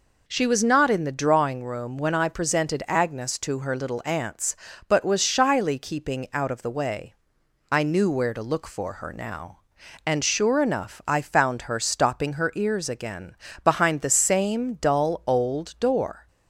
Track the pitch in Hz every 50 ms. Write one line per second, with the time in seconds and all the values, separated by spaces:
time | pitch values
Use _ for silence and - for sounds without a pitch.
0 | _ _ _ _ _ _ - - 254 240 240 202 214 233 247 277 294 269 220 175
1 | 160 143 135 127 143 151 156 156 147 139 131 127 123 123 123 120 120 120 127 139
2 | 147 156 165 160 160 160 - - 170 147 180 165 160 151 156 135 - - 160 160
3 | 175 170 147 131 123 127 - - - 151 139 135 135 139 131 131 139 127 123 120
4 | - 147 165 160 123 104 - - - - - - - - - - - _ 208 -
5 | - 180 196 185 - - - - 247 269 285 262 208 160 139 131 - - 165 147
6 | - 147 131 131 131 - - 143 143 131 127 120 - 120 120 147 143 127 107 101
7 | 85 - _ _ _ _ _ _ _ _ _ _ _ _ 143 151 151 151 160 185
8 | 208 185 147 131 123 120 117 120 110 120 151 160 - - - - 95 92 92 -
9 | - 82 - - 120 113 95 78 80 95 - _ _ _ _ _ - - - -
10 | _ 156 156 151 135 - - - 208 220 254 294 294 240 151 107 90 - - -
11 | - - 147 147 139 - - - 135 131 123 117 - - 120 113 - - - -
12 | 143 123 123 - 143 147 143 147 165 160 - - 208 214 220 196 160 143 120 -
13 | 120 113 101 87 95 98 - _ - - - - _ 165 156 - 175 165 156 147
14 | - 135 - - - - 190 190 196 208 214 226 247 254 226 160 - 151 143 143
15 | 147 160 170 - - - 127 123 123 123 131 147 165 - - _ 233 254 269 208
16 | 110 - - - - _ _ _ _